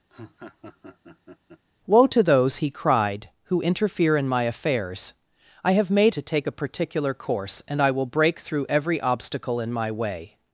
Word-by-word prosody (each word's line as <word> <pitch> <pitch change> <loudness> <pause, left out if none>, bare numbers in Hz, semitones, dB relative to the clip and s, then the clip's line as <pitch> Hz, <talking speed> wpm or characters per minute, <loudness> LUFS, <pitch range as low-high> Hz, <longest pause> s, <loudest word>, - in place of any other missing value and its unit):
"Woe 240 +5 +7
to 235 -4 +3
those," 135 -6 +4
he 150 -3 -3
cried, 105 -4 0
"who 180 -2 -1
interfere 175 -2 +1
in 140 -3 0
my 125 -1 +1
affairs. 115 - -3 0.5
I 185 - +4
have 205 -1 +2
made 205 +3 +4
to 145 - -5
take 150 -1 -3
a - - -3
particular 150 -1 -4
course, 95 -5 -6
and 145 0 -2
I 140 - +5
will 135 0 -2
break 155 +6 +2
through 145 -4 -5
every 150 +2 0
obstacle 125 0 -3
in 115 +1 -5
my 115 -2 -3
way." 105 -3 -7
140 Hz, 160 wpm, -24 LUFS, 115-165 Hz, 0.5 s, Woe